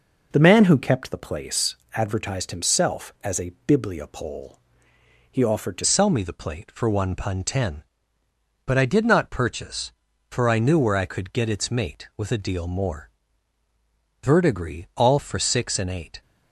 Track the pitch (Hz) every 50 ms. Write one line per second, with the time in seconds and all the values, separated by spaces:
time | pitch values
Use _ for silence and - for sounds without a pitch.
0 | _ _ _ _ _ _ - 147 151 175 208 233 214 180 156 127 - - 131 -
1 | - - - - - - 90 76 67 67 - - - - - _ _ _ - -
2 | 113 104 113 110 - 101 95 92 - - - 87 85 - - - 175 135 - -
3 | - - _ _ - 104 92 - 90 90 - _ _ - 147 131 107 101 90 78
4 | 73 - - - - 78 71 69 67 - - _ _ _ _ _ _ _ _ _
5 | _ _ _ _ _ _ _ 135 123 110 107 101 - 107 90 - 92 - - -
6 | 202 208 170 117 92 85 - - - - 78 82 - - _ - 120 113 104 101
7 | 95 92 92 - - 101 95 95 92 - - 135 123 92 76 73 - _ _ _
8 | _ _ _ _ _ _ _ _ _ _ _ _ _ - 131 131 135 123 180 220
9 | 220 233 208 165 - _ - - 123 113 - - - - - - - - _ _
10 | _ _ _ _ _ _ - - 123 117 113 110 113 131 170 165 127 107 98 98
11 | 92 - - - 92 92 - 120 117 110 107 101 - - - 131 104 76 - _
12 | - - _ - 107 - 131 110 98 101 92 87 82 87 90 92 98 90 78 73
13 | - _ _ _ _ _ _ _ _ _ _ _ _ _ _ _ _ _ _ _
14 | _ _ _ _ - 131 147 180 175 160 107 92 87 80 73 85 92 _ _ -
15 | 120 123 139 175 - - - 95 - - - 123 117 - - - 95 90 92 90
16 | 82 - - - _ _ _ _ _ _